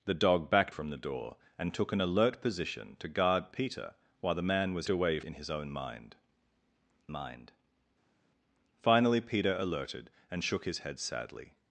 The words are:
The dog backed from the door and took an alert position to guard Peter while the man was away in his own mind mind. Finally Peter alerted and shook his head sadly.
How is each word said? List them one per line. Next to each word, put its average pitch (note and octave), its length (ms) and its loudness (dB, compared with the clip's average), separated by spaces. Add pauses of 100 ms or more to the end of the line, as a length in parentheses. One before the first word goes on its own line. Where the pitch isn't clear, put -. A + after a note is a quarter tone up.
The G2 80 0
dog F2 360 4
backed G2+ 260 4
from D2+ 220 -8
the C#2+ 60 -6
door B1+ 400 -6 (220)
and F2 140 -2
took - 200 -2
an G2+ 80 2
alert G2+ 400 2
position E2 580 -4
to E2+ 100 -10
guard F#2 440 2
Peter - 420 -6 (260)
while F2+ 140 0
the E2+ 80 -2
man F#2+ 320 2
was E2+ 140 -2
away F2 360 2
in E2 120 -10
his D2 140 -12
own D2+ 220 -6
mind A1+ 440 -10 (960)
mind. B1 420 -10 (1300)
Finally A#2 420 6
Peter G2 360 2
alerted D2+ 520 -4 (200)
and F2 140 -4
shook - 220 -2
his E2+ 140 -4
head D2 200 -8
sadly. - 580 -8 (140)